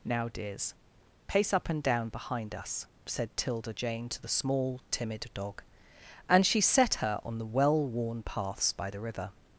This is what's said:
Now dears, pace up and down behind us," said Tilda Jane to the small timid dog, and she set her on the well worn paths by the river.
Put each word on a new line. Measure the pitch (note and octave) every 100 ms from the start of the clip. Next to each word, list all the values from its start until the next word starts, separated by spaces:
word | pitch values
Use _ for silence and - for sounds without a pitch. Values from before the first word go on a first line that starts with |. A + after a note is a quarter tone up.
Now | - A#2+ A#2
dears, | G#2 G#2 G#2 - - _ - - _ -
pace | G3 G3+
up | F#3 -
and | D#3
down | C#3+ A#2 A2+
behind | A2 - B2 G#2+
us," | G#2 - - - -
said | - - A#2
Tilda | - - A#2 A2+
Jane | G#2+ A#2+ A2+ A#2+
to | -
the | -
small | - C3+ C3+ C3 B2+ -
timid | - A2+ A2 -
dog, | - G2+ - - - - - - - -
and | F#3 G3
she | A3
set | - - B3 -
her | A2 G#2
on | - A2+
the | A2
well | A#2 C#3+ D#3 C#3
worn | A#2 A#2 A#2
paths | - - G2 - -
by | - G2
the | G2+
river. | A2+ F#2 F#2 - -